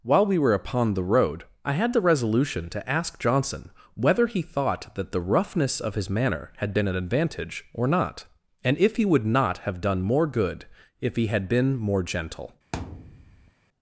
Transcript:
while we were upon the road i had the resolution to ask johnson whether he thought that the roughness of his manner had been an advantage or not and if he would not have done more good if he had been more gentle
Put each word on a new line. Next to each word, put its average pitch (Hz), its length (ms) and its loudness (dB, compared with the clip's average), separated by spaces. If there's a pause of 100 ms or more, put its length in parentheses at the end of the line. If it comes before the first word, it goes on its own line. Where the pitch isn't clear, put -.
while 151 220 4
we 196 140 2
were 131 140 4
upon 113 400 0
the 92 100 0
road 92 400 2 (200)
i 139 100 -2
had 226 200 0
the 226 80 2
resolution 123 720 2
to - 180 -8
ask 156 300 -4
johnson 123 500 0 (240)
whether 175 320 2
he 208 160 -4
thought 131 540 -4
that 95 160 -6
the 92 100 0
roughness 135 580 0
of - 160 -6
his 95 140 -4
manner 101 480 -2
had 104 160 -4
been 101 140 2
an 92 80 0
advantage 92 800 -4
or 120 120 -2
not 143 400 -2 (380)
and 131 140 2
if 220 180 4
he 226 80 2
would 147 220 4
not 110 340 2
have 92 220 -6
done 95 200 0
more 131 240 2
good 98 400 -2 (360)
if 123 140 -2
he 117 120 2
had 98 200 0
been 127 280 2
more 101 280 0
gentle - 500 -8 (1300)